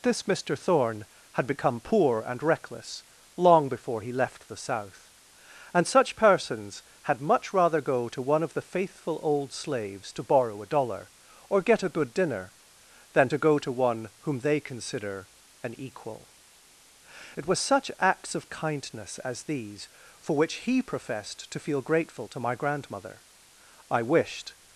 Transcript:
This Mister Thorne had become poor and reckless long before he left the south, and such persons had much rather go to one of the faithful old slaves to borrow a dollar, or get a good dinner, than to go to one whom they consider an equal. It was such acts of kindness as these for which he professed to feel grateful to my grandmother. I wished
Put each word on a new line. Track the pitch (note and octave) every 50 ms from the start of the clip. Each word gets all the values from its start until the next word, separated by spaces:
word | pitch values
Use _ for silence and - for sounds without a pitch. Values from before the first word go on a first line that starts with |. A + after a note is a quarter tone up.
| -
This | B3 A#3 - -
Mister | - F#3 - - - D3+
Thorne | - - - F3+ D3+ B2 A2+ A2 G#2 G2+ - - - - - -
had | - C#3+
become | A#2+ C#3+ - - D3 A#2+ A#2
poor | - - A3 G#3+ E3+ C3+ A#2 A2
and | A#2 B2+ B2 A#2+
reckless | C#3 D#3+ D#3 - - - - - - - - - - - - - - - -
long | - F3+ F3+ E3+ D#3+ C#3+ C3+
before | C3 A2+ - - A#2+ A2
he | G#2 B2
left | A#2+ C3 B2+ A#2+ - - -
the | - A2
south, | - - - C3 A2 G#2 G2 - - - - - - _ _ _ - - - - - - - -
and | F3 E3
such | - - C4+ B3 - -
persons | - A3+ G#3 F#3 D#3 - - C3 A2 G#2 G2+ - - - - - - -
had | - C#3+ A2+
much | C3+ D#3+ A#3+ - - -
rather | - F#3+ F3 E3 D3+ D#3
go | C3 D3 C3+ B2 A#2+ A#2
to | - -
one | B2+ C3 D3 D#3+
of | E3 D3+ -
the | D3
faithful | - - - F3+ G3 - - - - F3 D#3 -
old | - D#3 D3 C#3+ C#3 C3
slaves | - - - - C#3 A#2+ G#2+ G2 G2 G2 - - -
to | - C3
borrow | - D#3 C3+ B2+ A2+ G#2 G#2
a | G#2+
dollar, | F#2+ - D3 C3+ A#2 G2 F#2+ F#2 - - - - - - - - -
or | G3 G3
get | F#3 - A3+ - G3
a | E3+
good | - F3 D3 A#2+ -
dinner, | F#3+ F#3 D#3 A#2 F#2+ F#2 - _ _ - _ - - - - - - - _
than | - D#3+ C#3
to | B2 D#3 C3
go | D#3 D#3 D3+
to | D3 - D3
one | B2 B2 C3 B2 A#2 A2+ A2 A2 _ -
whom | - D#3+ C#3+ B2
they | A#2+ D3 D3+ D3
consider | - - C3+ A2+ - - - B2+ G#2 G2+ G2 G2 F#2+ - - - _ _ _ - -
an | A#2+ A#2 -
equal. | C3+ B2+ - - - A2+ A2 A2 A2+ - - _ _ _ _ _ _ _ _ _ _ _ _ _ - - - - - - -
It | - C#3
was | D#3+ F#3 -
such | - - C#4 C#4 - - - -
acts | F#3+ F#3+ - - - - -
of | E3 - -
kindness | - - - D#3 D3+ C#3 - - - A2+ G2+ - - - -
as | C3 B2 - -
these | - D#3 C3 A2 G#2 G#2 G2 - - - - - - - -
for | - - D#3+
which | C#3+ D#3 D#3+ -
he | - - A#3+ B3+ C4 B3
professed | - - B2+ - - A#2+ G#2+ G#2 - - - - -
to | - D3
feel | - - C#3+ C#3
grateful | A#2+ - D#3 E3 E3 - - - A2+
to | G2+ - C#3
my | A#2+ A#2+ B2
grandmother. | A2 D3+ C#3+ D3 C#3+ C3 - A2 G2 - - - - - _ _ _ _ _ _ _ - - - - - -
I | C3+ A#2+ A#2
wished | A#2 D#3+ D#3 A2+ - - - - - - _ - _ -